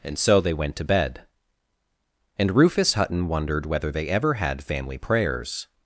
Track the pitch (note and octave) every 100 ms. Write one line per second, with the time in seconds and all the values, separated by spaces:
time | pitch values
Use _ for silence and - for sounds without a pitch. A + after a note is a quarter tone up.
0 | D2 D2 - G2+ F2 D#2 D2+ - D#2 G2
1 | C2+ - - _ _ _ _ _ _ _
2 | _ _ _ - G2 G2+ E3+ - F#3 -
3 | F#2+ F2 F2 D#2+ D2+ D2+ D2 D#2 D#2 D2+
4 | D#2 G2 D#3 A#2+ D2 C2+ - C#2+ C2+ C2
5 | - A2+ F2+ B1 - - - _